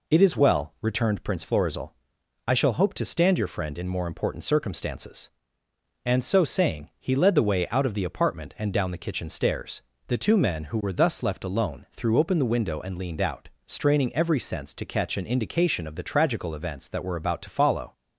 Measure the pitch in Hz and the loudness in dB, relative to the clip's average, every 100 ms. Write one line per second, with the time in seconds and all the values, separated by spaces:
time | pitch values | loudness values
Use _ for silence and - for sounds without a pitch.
0 | _ 165 190 110 135 80 73 _ 110 - | _ 4 4 6 4 4 -2 _ -2 2
1 | 113 104 - 90 - 110 87 73 69 _ | 0 0 -2 -4 0 2 2 -2 -8 _
2 | _ _ _ _ - 127 139 110 190 - | _ _ _ _ 0 2 2 2 0 0
3 | 113 - 175 160 98 - 78 76 90 92 | -2 2 2 2 0 -2 -4 -4 -2 -2
4 | 87 82 101 78 - 151 110 82 82 67 | -2 -2 -4 -2 0 0 0 -4 -6 -6
5 | - - - _ _ _ _ _ _ _ | -6 -8 -12 _ _ _ _ _ _ _
6 | 123 127 120 196 156 - 165 78 - _ | 0 0 4 2 4 2 0 -2 -12 _
7 | - 131 185 165 104 95 87 123 135 104 | -2 2 4 4 4 2 2 0 0 -2
8 | 90 - 170 80 73 - 107 98 92 87 | -4 0 -2 -2 -12 -4 -2 0 -2 -4
9 | - - 80 - 113 71 - - _ _ | -6 -6 -6 0 0 0 -6 -12 _ _
10 | - 120 - 214 113 80 78 110 98 92 | -4 -2 2 4 2 0 -4 -2 -2 2
11 | 170 - 113 90 92 101 95 67 - - | 2 2 -2 -2 -2 -2 -2 -4 -16 -4
12 | 117 117 165 175 123 120 92 78 95 90 | 2 2 2 2 2 0 0 -4 -6 -6
13 | 90 80 90 67 - _ - - 143 147 | -6 -2 -2 -4 -16 _ -10 -2 2 2
14 | 131 139 170 147 - 80 71 - - 110 | 2 0 0 0 0 -2 -6 -8 -4 -2
15 | 92 101 87 127 107 - 175 - 78 78 | -2 -4 -2 -2 0 0 0 0 -4 -6
16 | - 143 156 117 87 78 82 69 - 90 | -2 0 0 -2 -4 -4 -6 -6 -6 -6
17 | 90 85 82 85 - - 143 85 60 _ | -4 -2 -2 -4 -6 0 0 0 -6 _
18 | _ | _